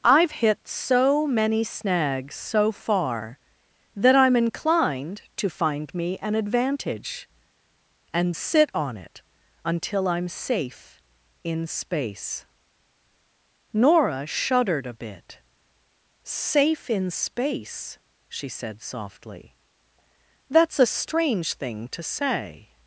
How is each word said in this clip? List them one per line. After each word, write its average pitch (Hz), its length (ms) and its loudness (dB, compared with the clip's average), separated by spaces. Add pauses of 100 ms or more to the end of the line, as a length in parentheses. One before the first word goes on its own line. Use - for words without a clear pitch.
I've 302 280 6
hit - 360 0
so 277 600 2
many 220 360 2
snags 147 720 -2
so 214 380 0
far 127 680 -2 (580)
that 247 200 6
I'm 262 200 6
inclined 226 880 0 (160)
to 208 100 -2
find 151 460 -2
me 175 300 -2
an 208 100 -2
advantage 214 960 -2 (800)
and 175 220 2
sit - 420 2
on 139 220 -2
it - 260 -14 (440)
until 185 420 -2
I'm 175 220 -2
safe - 720 -6 (420)
in 165 240 -2
space." - 760 -6 (1300)
Nora 214 520 4
shuddered 156 600 0
a 123 80 -6
bit. 104 460 -12 (840)
"Safe - 680 0
in 185 200 0
space," - 880 -6 (320)
she - 180 -8
said 110 340 -10
softly. - 720 -10 (960)
"That's 320 300 2
a 254 60 8
strange 277 680 -2
thing 117 340 -6
to - 120 -10
say." 110 680 -4 (160)